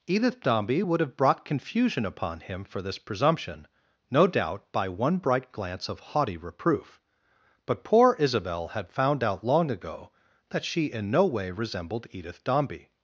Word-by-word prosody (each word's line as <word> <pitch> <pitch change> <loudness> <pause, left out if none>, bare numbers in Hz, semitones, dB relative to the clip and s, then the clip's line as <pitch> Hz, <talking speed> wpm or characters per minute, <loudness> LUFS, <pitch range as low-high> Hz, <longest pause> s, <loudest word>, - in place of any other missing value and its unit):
Edith 240 +7 +1
Dombey 120 - +2
would 170 -4 +1
have 140 -6 -3
brought 150 +3 +4
confusion 155 - 0
upon 90 -3 -6
him 95 +1 -9
for 100 0 -8
this 95 0 -6
presumption, 90 - -1 0.4
no - - +7
doubt, - - -2
by 95 - -1
one 95 - 0
bright 130 -5 0
glance 95 -3 -7
of - - -7
haughty 85 - -1
reproof; 85 +1 -2 0.6
but - - -3
poor 245 +3 +8
Isabel 95 - 0
had - - -8
found 135 0 +2
out 100 -1 -1
long 155 +5 +3
ago 110 -8 -8 0.4
that - - -2
she 165 -3 0
in 110 -7 -5
no 185 +6 +6
way 95 - -2
resembled 115 +1 -6
Edith 85 -2 -13
Dombey. - - -1
120 Hz, 165 wpm, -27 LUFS, 95-160 Hz, 0.6 s, poor